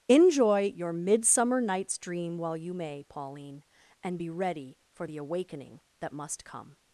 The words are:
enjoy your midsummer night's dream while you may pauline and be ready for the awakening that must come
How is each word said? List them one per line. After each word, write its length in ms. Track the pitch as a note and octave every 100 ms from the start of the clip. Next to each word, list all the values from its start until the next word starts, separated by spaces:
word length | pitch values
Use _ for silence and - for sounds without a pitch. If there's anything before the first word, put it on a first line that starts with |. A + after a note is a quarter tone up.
| -
enjoy 640 | C4+ F4+ C#4+ A3 G3+ G3+
your 180 | E3+ E3+
midsummer 680 | E3+ F3 A3 A3+ - A#3+ B3+
night's 360 | A3+ F#3 F#3+ -
dream 400 | F3+ F3 E3+ E3+
while 200 | E3 E3
you 160 | E3+
may 320 | F3+ D#3+ C#3+ C#3+
pauline 560 | D3 C#3 C#3+ C#3+ C#3+ _ _ _ _
and 160 | F3+ F3
be 120 | E3+
ready 480 | E3 F#3 D#3+ C3 - _
for 140 | _
the 120 | E3 D3+
awakening 640 | C#3+ F3 F#3 D3+ B2+ A2 _ _
that 140 | -
must 320 | D3 C#3+ -
come 320 | - B2 B2 D3 _